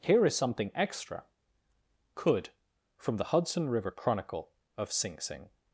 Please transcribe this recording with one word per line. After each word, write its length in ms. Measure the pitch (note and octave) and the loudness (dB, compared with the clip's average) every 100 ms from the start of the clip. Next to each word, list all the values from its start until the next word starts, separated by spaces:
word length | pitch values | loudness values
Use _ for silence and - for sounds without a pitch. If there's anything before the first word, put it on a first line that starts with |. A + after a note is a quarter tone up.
Here 220 | - A3 | 6 6
is 100 | F3+ | 6
something 360 | - B2+ A#2+ G2+ | 4 -2 0 -4
extra 520 | - G3 - - E2+ - _ _ _ _ _ _ _ _ | 0 -2 -2 -10 -12 -12 _ _ _ _ _ _ _ _
could 340 | - F3+ A2 - _ _ _ _ _ | -2 2 2 -2 _ _ _ _ _
from 200 | - A2 | -2 -2
the 80 | |
Hudson 440 | - E3 E3+ F3 D3 | 2 2 2 -2 0
River 220 | A#2 F#2+ | 0 -2
Chronicle, 600 | - - G#2 - E2+ - _ _ - | -2 0 0 -2 -10 -10 _ _ -8
of 140 | G#2 | -4
Sing 280 | - G2+ D#2+ | -4 -4 -6
Sing. 300 | - D2 - _ _ | -10 -10 -14 _ _